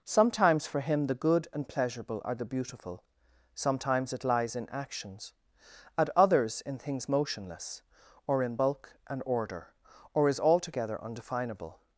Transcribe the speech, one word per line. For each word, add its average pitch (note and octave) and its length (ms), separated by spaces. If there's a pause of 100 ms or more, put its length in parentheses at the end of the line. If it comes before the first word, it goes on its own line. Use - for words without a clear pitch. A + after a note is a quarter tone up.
Sometimes G#3+ 640
for C#3+ 140
him D3 240
the C3 100
good D#3+ 380
and D3 140
pleasurable A#2+ 580
are A#2+ 100
the A#2 100
beautiful, B2 580 (500)
sometimes C3 600
it B2 100
lies A#2+ 320
in A#2+ 140
actions, A2 640 (640)
at D#3+ 180
others E3+ 500
in C3+ 140
things C#3 280
motionless, A2+ 760 (420)
or C3+ 160
in A#2+ 160
bulk C3+ 420 (100)
and C3+ 180
order, A2 480 (400)
or D3 160
is C#3 100
altogether D3+ 640
undefinable. A2+ 760 (180)